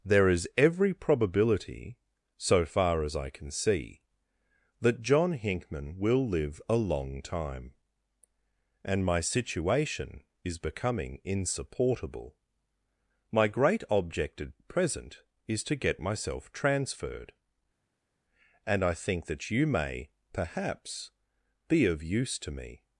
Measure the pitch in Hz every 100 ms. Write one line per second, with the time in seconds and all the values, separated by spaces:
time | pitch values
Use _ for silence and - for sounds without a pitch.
0 | 95 101 95 90 87 - 151 175 196 180
1 | - 135 104 92 113 98 - 58 76 120
2 | _ _ _ _ - 95 82 101 90 82
3 | 76 78 67 - 71 - - 92 57 -
4 | _ _ _ _ _ _ _ _ 120 117
5 | 113 143 180 139 104 90 - 78 71 92
6 | 104 127 127 85 76 71 - 117 101 73
7 | 67 67 - 87 76 65 65 _ _ _
8 | _ _ _ _ _ _ _ _ 98 98
9 | 92 87 82 123 117 92 82 131 156 -
10 | - - _ _ 92 82 80 - 123 117
11 | 64 65 90 98 90 - 71 - 127 120
12 | 71 57 60 _ _ _ _ _ _ _
13 | _ _ _ 110 107 113 143 226 - 104
14 | 87 85 73 - 71 - _ - 180 -
15 | 60 - _ _ - 110 - 143 90 -
16 | 87 107 - 67 - - 143 139 135 -
17 | 67 60 - _ _ _ _ _ _ _
18 | _ _ _ _ _ _ - 101 90 85
19 | - 90 - 76 - 110 156 104 71 64
20 | 65 _ _ - - - 190 - - -
21 | - _ _ _ _ _ _ 165 101 78
22 | 80 107 131 - - 67 62 60 _